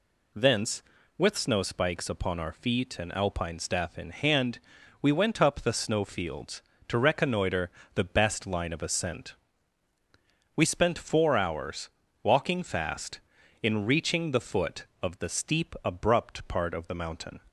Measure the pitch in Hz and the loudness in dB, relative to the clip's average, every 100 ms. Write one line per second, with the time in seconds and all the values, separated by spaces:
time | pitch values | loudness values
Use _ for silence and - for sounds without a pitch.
0 | _ _ _ 104 131 110 113 - _ _ | _ _ _ 4 4 4 0 -6 _ _
1 | _ - 190 - - 107 92 - 90 87 | _ 0 0 2 0 2 0 0 -2 -2
2 | - 87 98 85 80 - 123 120 127 - | -6 -4 -2 -2 -4 -4 -2 -2 -2 -8
3 | 85 82 101 - 85 82 - 90 85 - | -6 -2 -2 0 -6 -6 -4 -2 -2 -8
4 | 82 - 147 147 123 113 _ - - _ | -12 -2 0 2 0 -4 _ -20 -20 _
5 | 143 147 220 - 147 - 120 - - 107 | 2 4 0 4 2 4 -2 -2 0 0
6 | 101 - 85 71 - - _ _ - 120 | 0 -4 -6 -6 -10 -14 _ _ -4 2
7 | 139 - 151 107 95 92 87 - - - | 2 2 0 2 2 0 -4 -10 -6 -2
8 | 90 110 107 - 98 87 85 80 78 - | 2 2 2 0 -4 -4 -4 -4 -4 -2
9 | 90 - - - _ _ _ _ _ _ | -4 -6 -12 -20 _ _ _ _ _ _
10 | _ _ _ _ _ - 160 - 175 160 | _ _ _ _ _ 0 0 4 2 2
11 | - 156 160 117 92 78 69 - - _ | 0 4 4 4 2 -2 -6 -10 -14 _
12 | _ _ 101 135 - 180 170 87 78 - | _ _ 4 4 4 -4 -4 -4 -2 -4
13 | - - _ _ _ _ 113 107 104 151 | -10 -14 _ _ _ _ 0 2 2 2
14 | - 170 165 127 - 101 82 - - _ | 2 -2 0 -2 0 0 0 -4 -18 _
15 | 92 85 87 - - 156 165 - 107 90 | -6 -4 -6 -6 -2 -2 -2 -4 -6 -2
16 | 104 117 - - - 95 87 87 87 87 | 2 2 2 -16 -6 -2 -2 -4 -6 -6
17 | 82 80 - - - | -6 -6 -12 -14 -20